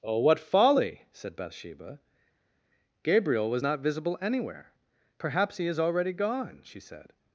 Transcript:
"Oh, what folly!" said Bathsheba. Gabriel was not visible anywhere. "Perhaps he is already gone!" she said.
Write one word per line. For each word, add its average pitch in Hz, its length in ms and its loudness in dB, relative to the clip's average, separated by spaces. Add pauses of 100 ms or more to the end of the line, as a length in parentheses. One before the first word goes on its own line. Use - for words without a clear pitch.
"Oh, 110 160 0
what 151 200 4
folly!" 190 720 2
said 90 240 -12
Bathsheba. 87 640 -12 (1040)
Gabriel 156 460 2
was 123 140 0
not 139 200 0
visible 151 400 -2
anywhere. 190 520 -6 (460)
"Perhaps 175 400 -2
he 170 80 -2
is 165 120 -2
already 175 340 0
gone!" 208 500 -4
she - 180 -18
said. - 320 -18 (220)